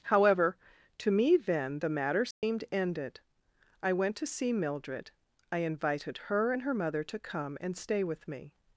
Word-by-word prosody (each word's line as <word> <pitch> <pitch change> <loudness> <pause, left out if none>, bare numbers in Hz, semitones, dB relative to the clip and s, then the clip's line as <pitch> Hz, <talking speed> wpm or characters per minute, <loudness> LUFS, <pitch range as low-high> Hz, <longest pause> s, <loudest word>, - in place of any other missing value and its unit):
However, 195 -4 +6 0.4
to 215 - +2
me, 240 - +7
then, 150 - -1
the 165 - -1
matter 145 - +1
seemed 225 -2 -3
ended. 175 -9 -2 0.6
I 190 - +2
went 195 +3 +1
to 310 - -4
see 275 -4 -1
Mildred; 145 - -3 0.4
I 175 - -1
invited 155 -3 -2
her 215 +4 +3
and 255 0 0
her 280 +1 -1
mother 155 -7 -1
to 215 - -7
come 145 -9 -6
and 180 +1 -5
stay 200 +3 -1
with 160 -3 -6
me. 145 0 -11
180 Hz, 170 wpm, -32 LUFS, 155-215 Hz, 0.6 s, me